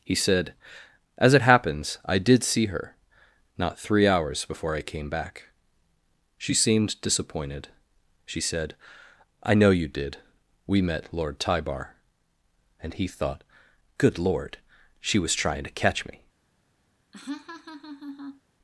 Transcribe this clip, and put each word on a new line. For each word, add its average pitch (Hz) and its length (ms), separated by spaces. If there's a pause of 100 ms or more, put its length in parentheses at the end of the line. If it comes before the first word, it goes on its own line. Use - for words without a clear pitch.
He 95 120
said, 90 380 (640)
"As 127 160
it 143 80
happens, 90 640
I 92 120
did 110 260
see 110 240
her. - 280 (600)
Not 87 220
three 104 280
hours 82 380
before 78 300
I 76 60
came 73 280
back." 78 380 (920)
She - 160
seemed 110 480
disappointed. - 680 (560)
She - 160
said, 80 340 (680)
"I 107 120
know 104 160
you 85 180
did. 69 300 (480)
We 98 140
met 82 340
Lord 78 240
Tybar." 78 560 (840)
And - 140
he 95 120
thought, 71 360 (540)
"Good 120 220
lord! 87 400 (420)
She - 180
was 82 160
trying 71 300
to - 60
catch - 340
me." - 180 (2500)